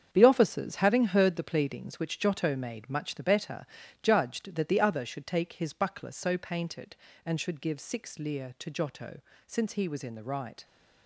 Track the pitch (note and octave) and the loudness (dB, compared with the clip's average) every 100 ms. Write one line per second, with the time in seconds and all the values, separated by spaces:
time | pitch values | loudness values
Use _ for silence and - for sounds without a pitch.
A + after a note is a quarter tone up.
0 | _ F3+ A#3+ C4 G3+ - - - G3 B3 | _ 8 8 10 4 2 -8 2 4 4
1 | A3+ G3 F#3+ E3 - D#3+ C#3 B2+ C3 - | 4 6 4 2 -2 0 0 -4 -10 -8
2 | D#3+ - G#3 G3 E3 C3+ B2 A2+ G#2+ C#3+ | -8 0 0 2 0 0 -6 -8 -6 -6
3 | E3+ - - G#3 - C3+ - - - _ | -4 -6 0 0 0 -12 -12 -20 -20 _
4 | - G#3 B2+ - - D#3+ D3+ G3+ G#3 D3+ | 4 4 2 -6 -8 -4 0 2 2 0
5 | A#2+ - - F3 F3 - D#3+ - G3 - | -6 -10 -4 -2 -2 -6 -8 -2 -4 -4
6 | - - F3+ F3+ - E3+ E3+ - - - | -12 -6 -4 -4 -4 -6 -6 -8 -16 -20
7 | - - - D#3+ - D#3 D#3+ C#3+ - A#3 | -20 -12 -4 -4 -4 -4 -4 -6 -6 -8
8 | - - D3 C#3+ C3 - - D3+ D3 - | -8 -8 -6 -6 -8 -10 -10 -4 -4 -4
9 | A#2 C#3 _ _ _ - A3 - F3+ C#3+ | -14 -14 _ _ _ -4 -2 -2 -2 -4
10 | B2+ A2+ A2 C#3 A#2+ - - _ _ _ | -8 -10 -6 -6 -6 -12 -20 _ _ _